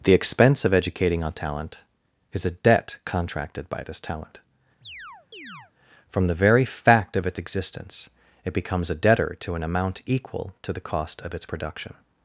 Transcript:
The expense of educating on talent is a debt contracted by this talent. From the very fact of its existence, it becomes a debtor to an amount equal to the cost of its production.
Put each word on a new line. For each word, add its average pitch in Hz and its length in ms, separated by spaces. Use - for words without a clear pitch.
The 98 100
expense 123 520
of 95 80
educating 87 500
on 80 100
talent 76 460
is 98 100
a 90 80
debt - 540
contracted 78 640
by - 140
this - 160
talent. - 400
From 95 160
the 85 80
very 110 280
fact 117 520
of 92 100
its 92 140
existence, - 720
it 92 80
becomes 87 380
a 80 60
debtor 85 440
to 90 140
an 82 80
amount 90 440
equal 95 560
to - 100
the - 80
cost - 420
of 78 120
its - 120
production. - 500